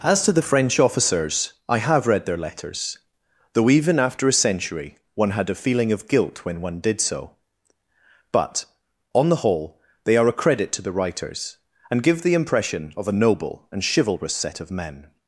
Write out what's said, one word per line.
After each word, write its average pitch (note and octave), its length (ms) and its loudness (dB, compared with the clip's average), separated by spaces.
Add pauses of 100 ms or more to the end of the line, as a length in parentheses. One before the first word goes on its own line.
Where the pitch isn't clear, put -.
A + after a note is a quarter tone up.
As F#3 200 2
to - 80 4
the E3 100 4
French C3+ 400 2
officers, F2+ 760 0 (120)
I A#2 120 0
have B2+ 280 2
read G#2 180 2
their F2 120 -2
letters, - 640 -10 (520)
though A2+ 180 4
even D#3 300 4
after B2+ 300 0
a B2+ 100 2
century F2 580 -4 (160)
one G#2 180 0
had G2 180 -2
a F#2+ 60 -2
feeling A#2+ 360 0
of G#2 160 -4
guilt A2 380 0
when E2+ 160 -6
one F2 180 -8
did G#2+ 220 -2
so. - 300 -6 (1000)
But, - 320 -2 (500)
on C#3 140 4
the E3+ 160 2
whole, E2 340 -2 (280)
they A2 100 4
are A#2 140 4
a A#2 40 0
credit G#2+ 400 0
to - 80 -8
the F#2+ 120 -6
writers, F2+ 640 -6 (340)
and A#2+ 120 0
give E3 180 2
the F3 140 2
impression G2+ 600 -2
of G2+ 140 -4
a G2 100 0
noble G2+ 540 0
and F#2+ 100 -6
chivalrous F#2+ 520 0
set - 260 -8
of D#2 100 -12
men. D#2 380 -10 (180)